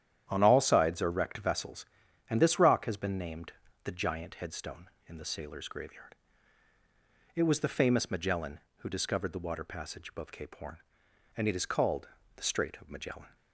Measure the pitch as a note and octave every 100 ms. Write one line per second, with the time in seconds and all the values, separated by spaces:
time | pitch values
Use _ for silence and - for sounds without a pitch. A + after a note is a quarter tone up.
0 | _ _ _ G2 G#2 B2+ - G#2 E2 F2+
1 | F2+ F2 E2+ - F#2 E2+ - - - _
2 | _ _ _ A2+ D#3+ - E3+ A#2 - G2+
3 | G2 F#2+ E2+ D#2+ F2 - _ _ - F2+
4 | G2 D#2+ E2 - E2+ - - D2 F2+ _
5 | - D#2+ D#2 - D2+ D2 - D2 D2 -
6 | - - _ _ _ _ _ _ _ _
7 | _ _ _ - E3 D3 C#3+ - B2+ B2
8 | - F2+ F2+ F2 D2+ D2 _ _ B2 F#2+
9 | - G2 F2 F2 E2+ D#2+ - F2+ D2+ D2+
10 | - - D#2 - D2+ - D2 E2 _ _
11 | _ _ _ - G#2+ F#2 - - A#2 D2
12 | - - _ - - - D2+ - D2+ D2
13 | - - - _ _